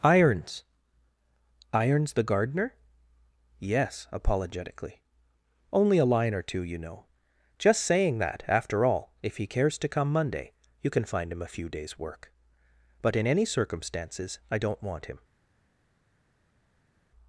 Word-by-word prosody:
"Irons! 150 - +6 1.1
Irons 145 +6 +3
the 115 - +2
gardener?" 130 - 0 0.8
"Yes," - - -1
apologetically. 90 -3 -5 0.7
"Only 200 -3 +6
a 160 - +6
line 115 -2 +3
or 95 - -2
two, 90 +1 -5
you 85 -1 -7
know. 80 0 -13 0.5
Just 215 +1 +6
saying 175 - +3
that, 110 - -3
after - - +2
all, - - +1
if - - -6
he 105 - -3
cares 145 +8 +1
to 150 - -2
come 145 -1 0
Monday 160 -3 -1 0.3
you - - 0
can - - 0
find 85 0 -4
him 85 0 -7
a - - -10
few 85 0 -9
days' 75 0 -10
work." - - -11 0.7
"But - - +2
in 110 0 +2
any 145 - +4
circumstances 90 - -4
I 110 - +2
don't 105 -1 -3
want 95 -7 -8
him." - - -12
115 Hz, 140 wpm, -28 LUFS, 90-150 Hz, 1.1 s, Irons